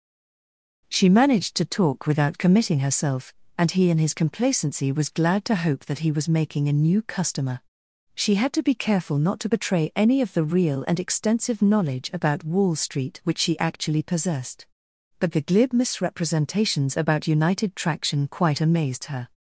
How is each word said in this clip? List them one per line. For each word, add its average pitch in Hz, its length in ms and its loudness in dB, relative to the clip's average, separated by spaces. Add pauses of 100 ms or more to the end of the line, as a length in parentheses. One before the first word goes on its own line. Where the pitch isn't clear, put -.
(880)
She - 200 2
managed 226 480 4
to 175 80 -2
talk 156 420 0
without 151 320 0
committing 180 420 2
herself, 135 540 -2 (240)
and 170 120 2
he 185 200 2
in 160 80 2
his 156 160 0
complacency 160 760 -2
was 147 160 -2
glad 175 380 0
to 226 100 0
hope 165 300 -2
that 143 140 -6
he 160 120 0
was 147 160 -2
making 156 400 0
a 143 40 2
new 160 300 2
customer. 135 580 -4 (540)
She - 220 0
had 240 160 0
to 311 100 -2
be 269 120 2
careful 180 440 0
not 165 220 0
to - 80 -6
betray 180 480 0
any 240 260 4
of 220 120 -4
the 165 100 2
real 156 420 0
and 175 140 0
extensive 220 600 -2
knowledge 190 520 2
about 156 320 -2
Wall 175 320 0
Street - 480 -6
which 165 140 -2
she 165 200 -2
actually 156 440 -2
possessed. 160 640 -6 (520)
But 170 140 -2
the 160 80 2
glib 214 340 2
misrepresentations 170 1200 -2
about 156 300 0
United 165 480 0
Traction 147 520 -2
quite 156 340 0
amazed 160 440 0
her. 127 240 -8 (180)